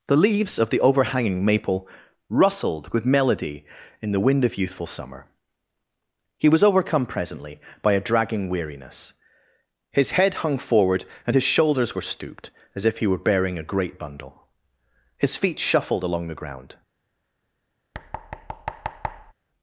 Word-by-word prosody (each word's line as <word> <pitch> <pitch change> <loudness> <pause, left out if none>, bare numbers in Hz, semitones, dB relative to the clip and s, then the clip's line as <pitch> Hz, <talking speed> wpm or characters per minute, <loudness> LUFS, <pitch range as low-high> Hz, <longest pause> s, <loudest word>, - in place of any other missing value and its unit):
The 140 - +3
leaves 205 +5 +3
of 115 -1 +2
the - - +1
overhanging 130 -8 +2
maple 105 -3 0 0.4
rustled 75 -3 +1
with 115 0 -1
melody 125 - 0 0.4
in 105 - -4
the 100 - 0
wind 135 +6 +2
of 120 - 0
youthful 90 -3 -5
summer. - - -4 1.1
He 155 - +4
was 160 +5 +4
overcome 185 -9 +3
presently 75 -9 -6 0.2
by 105 - +3
a 100 - +1
dragging 110 -2 -1
weariness. 75 -7 -4 0.8
His 140 -1 +3
head 190 +1 +3
hung 150 -4 -2
forward 100 -7 +1 0.2
and - - 0
his 135 -2 +4
shoulders 145 -7 +3
were - - -4
stooped - - -7 0.2
as 95 - -3
if 115 - +1
he 110 - 0
were 95 -1 0
bearing 95 -3 0
a - - -8
great 95 +2 -4
bundle. 70 -2 -14 0.7
His - - +3
feet - - -2
shuffled - - +3
along 85 -1 -3
the 80 - -9
ground. 65 -3 -13
105 Hz, 140 wpm, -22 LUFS, 90-135 Hz, 1.1 s, He